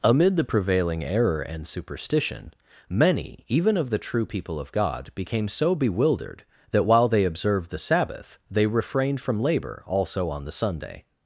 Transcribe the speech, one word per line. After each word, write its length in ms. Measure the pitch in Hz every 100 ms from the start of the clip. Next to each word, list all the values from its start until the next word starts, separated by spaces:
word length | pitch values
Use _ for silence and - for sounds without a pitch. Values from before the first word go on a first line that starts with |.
Amid 320 | 117 131 180
the 80 | 180
prevailing 600 | 143 113 92 92 87 82
error 380 | 71 104 113 78
and 260 | - 80 80
superstition, 880 | 92 - 71 - 151 - 57 - _ _ - _
many, 560 | 95 170 135 67 - _
even 300 | 131 196 202
of 140 | 131
the 80 | 107
true 260 | - 120
people 340 | 110 98 - 78
of 120 | 69
God, 400 | 104 98 62 67
became 340 | - 92 113 104
so 280 | - 156
bewildered 680 | 175 127 90 151 113 50 50 - _ _
that 160 | 104 101
while 200 | 113 120
they 160 | 110
observed 460 | 95 80 104 101 85
the 80 | -
Sabbath, 640 | - 170 160 55 - - _
they 160 | 101
refrained 560 | 107 113 - 135 135 139
from 180 | - 107
labor 440 | 135 147 65 50
also 440 | - 98 92 98 87
on 160 | 71
the 60 | 71
Sunday. 520 | - 107 82 50 50 _ _